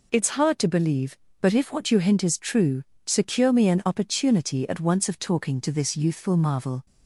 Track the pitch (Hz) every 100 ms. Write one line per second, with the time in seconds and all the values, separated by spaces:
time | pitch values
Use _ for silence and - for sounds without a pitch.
0 | _ 233 - 262 311 - 185 175 165 139
1 | 131 - _ _ 190 220 277 285 - 220
2 | 175 208 175 - - 240 160 131 - -
3 | - - 196 - 254 240 202 180 185 180
4 | 196 - 277 208 - 135 131 185 165 185
5 | - 175 - 165 - 135 143 151 143 151
6 | 160 - - 175 156 135 131 127 - _